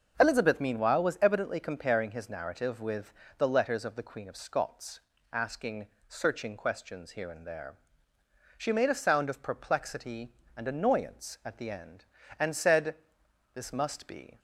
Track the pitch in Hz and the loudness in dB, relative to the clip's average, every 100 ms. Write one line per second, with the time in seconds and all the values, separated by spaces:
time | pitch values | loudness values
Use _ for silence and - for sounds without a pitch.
0 | _ - 285 254 165 - 139 113 110 147 | _ 6 6 8 4 4 0 2 4 4
1 | 180 - 202 196 196 175 - 143 135 113 | 2 4 4 4 -2 -4 -4 -4 2 2
2 | 110 117 104 98 85 101 123 113 110 107 | 2 -6 -8 -6 -6 -4 -4 -4 -4 -4
3 | 101 _ - _ 135 131 110 113 110 107 | -8 _ -20 _ 2 4 2 -2 -4 -8
4 | - 113 95 - - 139 - - - - | -10 -12 -14 -14 -4 -2 -2 -6 -16 -16
5 | _ _ _ 117 117 - 123 107 101 _ | _ _ _ -6 -6 -6 -8 -8 -12 _
6 | _ - 165 - 113 104 120 107 - 92 | _ -2 0 0 -8 -2 -2 -2 -10 -14
7 | 85 - 90 80 87 82 69 - _ _ | -12 -10 -10 -10 -10 -10 -10 -16 _ _
8 | _ _ _ _ _ _ 226 220 262 269 | _ _ _ _ _ _ -2 2 2 2
9 | - 147 143 135 - 127 - 151 - 143 | 4 4 2 -4 -6 -8 0 -2 0 -10
10 | 127 117 120 _ _ - 117 143 220 220 | -8 -10 -10 _ _ -8 -6 0 2 2
11 | 76 - - - - - 113 98 82 87 | 0 -12 -14 -10 -12 -8 -8 -8 -12 -20
12 | _ _ - - 156 156 180 160 156 151 | _ _ -20 -4 -2 2 6 6 4 -10
13 | _ _ _ _ _ 127 120 131 147 - | _ _ _ _ _ -12 -8 -4 -4 -4
14 | - 90 - - | -14 -14 -16 -20